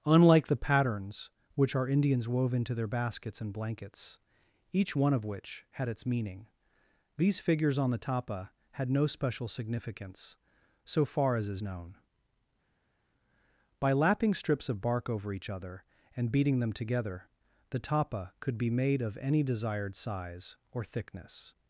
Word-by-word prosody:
Unlike 160 -2 +10
the - - +3
patterns 115 -7 +1 0.2
which 140 -2 +3
our 130 -1 +2
Indians 135 -4 +3
wove 125 +1 +1
into 125 0 0
their 115 -1 -2
baskets 115 -1 -3
and 105 -3 -6
blankets, 110 -1 -7 0.5
each 190 -5 +1
one 140 0 +4
of 120 -6 0
which 100 -3 -8
had 130 -3 -4
its 110 - -7
meaning, 110 -4 -3 0.7
these 185 +4 +3
figures 155 -4 +3
on 135 -3 +2
the 120 - 0
tapa 110 -7 -4 0.2
had 135 -2 -4
no 140 +3 +4
special 125 -5 -3
significance, 110 -3 -6 0.5
so 155 - +3
far 135 -2 +2
as 105 -3 -2
is 100 +1 -5
known. 90 -2 -9 1.8
By 135 -1 +3
lapping 200 +9 +4
strips 150 -6 0
of 110 -7 -2
bark 120 +2 -1
over 105 -3 -3
each 95 0 -7
other 95 -1 -9 0.3
and 120 -2 -1
beating 140 -2 +4
them 115 -3 0
together, 110 -5 -3 0.4
the 130 - -3
tapa 120 -10 -2
could 135 -5 -3
be 120 +1 0
made 130 +3 +2
of 110 -2 -4
any 150 +3 +3
desired 105 -6 -2
size 90 -4 -5 0.2
or - - -4
thickness. - - -9
120 Hz, 155 wpm, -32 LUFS, 105-140 Hz, 1.8 s, Unlike